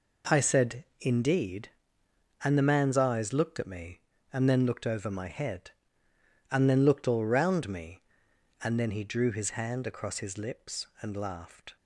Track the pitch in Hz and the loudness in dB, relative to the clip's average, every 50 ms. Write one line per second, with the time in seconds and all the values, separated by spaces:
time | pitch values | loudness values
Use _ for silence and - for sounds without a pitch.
0 | _ _ _ _ _ - 160 147 - - - 135 123 117 - - - _ _ _ | _ _ _ _ _ 2 2 4 4 4 4 4 4 2 -2 -12 -16 _ _ _
1 | - 139 120 120 117 135 175 185 120 92 90 104 110 - _ _ _ _ _ _ | -2 0 0 2 2 2 2 0 0 -4 -6 -10 -12 -14 _ _ _ _ _ _
2 | _ _ _ _ _ _ _ _ - 139 143 143 139 143 147 143 143 139 123 135 | _ _ _ _ _ _ _ _ 0 2 4 4 4 4 4 4 2 2 4 2
3 | 131 127 117 113 110 104 131 139 165 165 _ - - - 92 87 85 85 87 _ | 2 2 2 0 -2 -2 0 -2 -2 -2 _ -8 -8 -8 -8 -10 -10 -12 -14 _
4 | _ _ _ _ _ _ - 131 131 131 131 127 127 123 117 - - 120 113 107 | _ _ _ _ _ _ -2 2 4 4 4 4 2 2 0 -2 -4 -4 -4 -2
5 | - 110 98 95 92 95 - - 147 127 95 87 _ - _ _ _ _ _ _ | -4 -6 -6 -6 -8 -8 -8 -6 -6 -6 -6 -8 _ -20 _ _ _ _ _ _
6 | _ _ _ _ _ _ _ _ _ _ 135 135 135 135 131 131 135 147 139 - | _ _ _ _ _ _ _ _ _ _ 0 4 4 4 6 6 6 4 4 4
7 | - 131 120 113 110 110 117 135 165 185 190 170 - 98 98 87 80 80 90 - | 0 0 0 0 2 2 2 2 2 2 0 0 -2 -4 -8 -8 -10 -12 -16 -20
8 | _ _ _ _ _ _ _ _ _ _ _ _ - 113 117 117 117 110 101 107 | _ _ _ _ _ _ _ _ _ _ _ _ -4 -2 0 0 0 0 -2 -4
9 | 104 104 - 117 123 123 101 107 104 - - 120 113 117 123 127 127 117 - - | -6 -4 -2 0 0 0 0 -2 -4 -4 -4 -4 -4 -4 -4 -4 -6 -6 -8 -6
10 | - 101 - - - 98 - 104 104 117 - _ _ - - - - _ _ - | -8 -8 -6 -8 -8 -8 -8 -8 -8 -8 -8 _ _ -12 -10 -10 -10 _ _ -10
11 | - 107 98 101 104 98 90 85 85 - - - _ - - _ _ | -10 -8 -6 -6 -6 -6 -8 -10 -12 -16 -20 -20 _ -20 -20 _ _